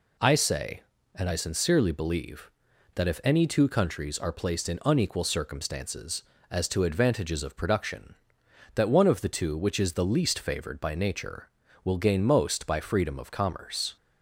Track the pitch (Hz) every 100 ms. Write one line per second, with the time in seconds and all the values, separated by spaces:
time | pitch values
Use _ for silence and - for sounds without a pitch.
0 | _ _ 120 151 - 76 57 - _ _
1 | _ - 90 82 82 82 - 170 98 76
2 | 80 85 - - - _ _ _ _ -
3 | 87 80 131 160 165 - 139 - 87 -
4 | 73 71 87 - 90 85 - 85 139 147
5 | 101 90 82 82 76 69 - 69 67 -
6 | 67 - _ _ _ 90 - 101 87 82
7 | 123 110 82 80 71 - 87 107 - 53
8 | 50 - _ _ _ - - - 107 147
9 | 196 120 98 - 82 78 101 - 95 -
10 | 92 139 175 - - - - 76 78 80
11 | 101 - 50 50 - _ _ - 92 92
12 | 107 98 107 143 73 - - 78 - 107
13 | 80 76 - - 98 - - - - -
14 | _ _